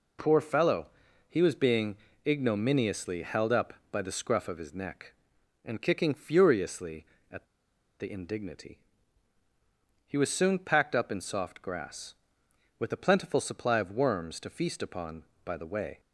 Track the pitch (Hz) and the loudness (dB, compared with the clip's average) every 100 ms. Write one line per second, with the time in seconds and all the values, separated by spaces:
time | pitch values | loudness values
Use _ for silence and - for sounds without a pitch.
0 | _ - 151 156 151 147 165 92 - _ | _ -4 4 4 4 2 2 2 -4 _
1 | _ _ _ 156 175 - 131 117 107 101 | _ _ _ 2 2 4 2 4 0 -6
2 | _ _ - 147 123 104 117 143 110 - | _ _ -2 2 2 2 2 2 2 -2
3 | - 87 - 110 110 117 - - _ 104 | -4 -6 -2 0 2 2 0 -10 _ -6
4 | 95 - - 110 - 82 78 92 95 - | -4 -8 0 0 0 -10 -8 -8 -10 -10
5 | - _ _ _ _ _ - 110 - 170 | -20 _ _ _ _ _ -10 -4 -2 0
6 | 165 127 - 156 190 110 82 - 85 80 | 0 -2 0 6 6 6 0 -8 -10 -12
7 | _ _ _ 98 _ _ _ _ _ _ | _ _ _ -18 _ _ _ _ _ _
8 | 101 98 87 110 95 71 - - _ _ | -10 -8 -6 -6 -8 -12 -18 -20 _ _
9 | _ _ _ _ _ _ _ _ _ _ | _ _ _ _ _ _ _ _ _ _
10 | _ 143 139 - 190 190 - 151 139 127 | _ 0 0 2 2 2 2 2 4 0
11 | - 101 - 101 90 - - 87 69 - | -2 -6 -4 -6 -6 -8 -8 -8 -8 -12
12 | - _ _ _ _ _ _ _ 117 117 | -16 _ _ _ _ _ _ _ -6 -2
13 | - 190 - 135 - 110 123 113 92 104 | 2 2 4 -2 -2 -4 0 2 0 0
14 | 139 95 82 - - - 170 - 101 95 | 0 0 -4 -10 -14 -6 -6 -4 -8 -6
15 | 82 80 - _ - 85 82 104 82 - | -8 -10 -16 _ -10 -8 -6 -6 -6 -10
16 | _ | _